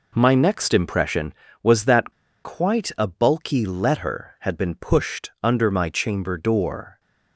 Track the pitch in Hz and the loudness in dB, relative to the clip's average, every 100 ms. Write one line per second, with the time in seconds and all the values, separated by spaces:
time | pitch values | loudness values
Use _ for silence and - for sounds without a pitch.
0 | _ 117 123 131 165 - - 104 85 90 | _ 2 4 4 2 0 0 0 2 -2
1 | 76 85 76 - _ _ 110 113 113 120 | -2 -2 -6 -10 _ _ 2 4 4 2
2 | - _ _ _ - - 180 233 - - | 2 _ _ _ -18 -4 -2 -2 -4 -4
3 | 107 - 120 156 - 135 101 90 113 151 | -6 2 2 2 -2 -2 -2 0 0 0
4 | - 50 - _ 98 85 90 82 - 156 | -4 -8 -12 _ -6 -2 -4 -4 0 0
5 | - - - _ 113 120 110 95 85 - | 0 -12 -14 _ -2 2 0 0 -2 -4
6 | - 101 92 87 113 113 87 65 107 _ | -4 -4 -4 -4 0 0 -2 -6 -14 _
7 | _ _ _ | _ _ _